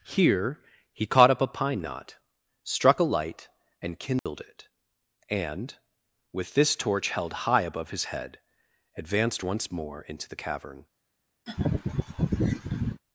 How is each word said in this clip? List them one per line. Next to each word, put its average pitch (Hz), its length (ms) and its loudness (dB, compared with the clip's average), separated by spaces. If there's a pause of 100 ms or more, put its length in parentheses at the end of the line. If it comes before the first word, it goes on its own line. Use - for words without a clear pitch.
Here 123 560 2 (320)
he - 140 -2
caught 127 260 10
up 127 100 2
a 135 60 4
pine 135 340 -2
knot, 69 360 -10 (460)
struck - 380 4
a 175 40 4
light 82 440 -2 (340)
and 87 180 -6
kindled 120 400 -4
it, - 280 -18 (600)
and, 92 480 -4 (560)
with 92 220 -6
this 147 220 4
torch 101 340 -2
held 85 340 -6
high 117 180 4
above 82 280 -6
his - 160 -4
head, 65 340 -10 (580)
advanced 101 480 0
once 95 280 -2
more 76 320 -8
into - 260 -12
the - 80 -14
cavern. 73 500 -8 (2250)